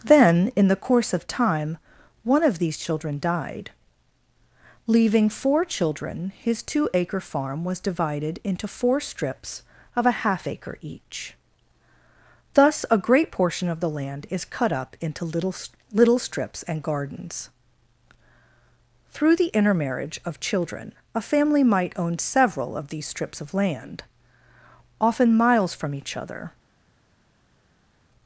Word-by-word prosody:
Then, 230 - +7
in 200 -1 +6
the 190 - +4
course 240 0 +1
of 180 - -2
time, 160 -9 0 0.5
one 275 +7 +3
of 250 - +3
these 165 -4 -1
children 155 -3 -4
died 170 +2 -4 1.2
leaving 225 -1 +5
four 275 +9 +1
children, 180 - -4
his 230 -2 -2
two 300 0 -1
acre 180 +2 0
farm 135 -1 -5
was 180 0 -3
divided 160 -5 -3
into 195 +1 -4
four 245 +6 +1
strips 290 - -6 0.3
of 240 0 +1
a 245 -3 +4
half 195 -4 -1
acre - - -8
each. - - -11 1.2
Thus 290 +1 +6
a 225 - +6
great 255 - +4
portion 180 -1 -1
of 165 -1 -5
the 175 - 0
land 140 -1 -7
is 185 -3 -3
cut 235 -3 -1
up 130 0 -5
into 165 +1 -6
little 170 +3 -3 0.4
little 235 +3 +6
strips 250 - -4
and 155 -3 -4
gardens. 145 -2 -6 1.6
Through 320 +3 +4
the 345 -1 +1
intermarriage 165 -9 0
of 170 -3 -8
children 180 -4 -3 0.2
a 230 - 0
family 295 +1 +3
might 190 -8 +3
own 170 -2 -2
several 260 - +2
of 150 -1 -8
these 155 -2 -6
strips - - -6
of 155 +4 -11
land, 195 -1 -3 1.0
often 230 +1 +4
miles 230 -5 +4
from 145 -3 -5
each 140 - -8
other. - - -10
190 Hz, 135 wpm, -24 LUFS, 165-235 Hz, 1.6 s, Then